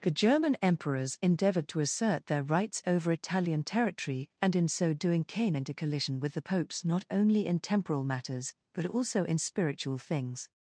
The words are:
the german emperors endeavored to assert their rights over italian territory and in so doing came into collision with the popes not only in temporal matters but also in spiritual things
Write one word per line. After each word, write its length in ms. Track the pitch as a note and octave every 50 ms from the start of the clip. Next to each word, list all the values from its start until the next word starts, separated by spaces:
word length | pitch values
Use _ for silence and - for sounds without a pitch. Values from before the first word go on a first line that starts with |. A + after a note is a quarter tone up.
the 80 | - F3+
german 480 | D3+ - G#3+ A3 C#4 D#4 D#4+ D4+ C4 - -
emperors 560 | F#3 E3+ - - D3 C3+ C3 C3 C3+ - -
endeavored 460 | - F3+ F3 D#3 G3 G3 G3 F3+ D3
to 120 | - - D#3+
assert 460 | D3 C#3+ - - A3+ A3 F3 - _
their 160 | - D#3 C#3+
rights 400 | C#3 C#3+ D#3 F3 G#3 A3+ - - -
over 240 | F3+ F3+ F3 D#3+ E3+
italian 500 | E3 D#3+ - - F3+ F#3+ F3+ E3+ D#3+ D3+
territory 680 | D3 - - A3+ A#3+ G3+ F3+ - - D3 C3+ B2+ C#3 _ _ _
and 140 | - F#3+ F3
in 120 | F3+ E3+
so 280 | D#3+ - - F#3 E3 D#3
doing 280 | D3+ - F3 E3+ E3 D#3+
came 320 | - - G3+ A#3 G#3 D#3
into 200 | C#3 C3+ D3 C#3+
collision 440 | - D#3+ D3+ D3 C#3+ - - C3 C3
with 140 | C3+ D3 -
the 80 | D#3+
popes 460 | - - F#3+ F#3 D#3 - - - -
not 200 | E3 E3+ F#3 - _
only 360 | - G3 G#3 G#3+ G#3+ G#3+ G3
in 120 | E3 F3 E3
temporal 460 | - - G#3 G#3+ F3+ - D#3 C#3 C3+
matters 500 | C3+ C3 C3 - - C3 B2+ B2+ - - _ _ _
but 140 | _ - D#3+
also 380 | F3+ - A#3+ B3+ - - G#3+ E3+
in 140 | - D#3+ D#3+
spiritual 600 | - - _ - F3 D3 C3+ - - C#3 C3+ C3
things 500 | - - E3+ C#3+ B2+ B2+ B2 B2 - _ _ _ _